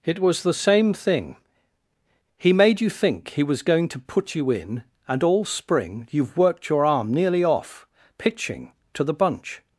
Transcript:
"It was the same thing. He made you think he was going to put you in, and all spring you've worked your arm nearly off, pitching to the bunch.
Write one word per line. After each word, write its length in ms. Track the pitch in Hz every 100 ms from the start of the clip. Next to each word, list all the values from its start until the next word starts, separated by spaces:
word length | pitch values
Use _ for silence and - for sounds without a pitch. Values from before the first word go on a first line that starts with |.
"It 160 | - 170
was 240 | 185 170
the 100 | 180
same 400 | 165 - 208 220
thing. 440 | 190 - 156 76 - _ _ _ _ _ _ _ _ _ _
He 160 | 180
made 280 | 185 208 220
you 80 | 220
think 400 | - 190 90 -
he 140 | -
was 180 | 143 135
going 260 | - 165 170
to 100 | 131
put 340 | - 196 190
you 160 | 160 131
in, 340 | 110 85 117 - _ -
and 160 | 131
all 220 | 170 190
spring 640 | 202 - - 160 87 104 117
you've 280 | 147 127 165
worked 320 | 180 170 -
your 160 | 151 147
arm 280 | 143 107
nearly 300 | 139 185 175
off, 420 | 175 127 - - _ _ _ -
pitching 540 | 226 226 - 65 - _ _
to 100 | -
the 100 | 143
bunch. 480 | 156 185 - - - _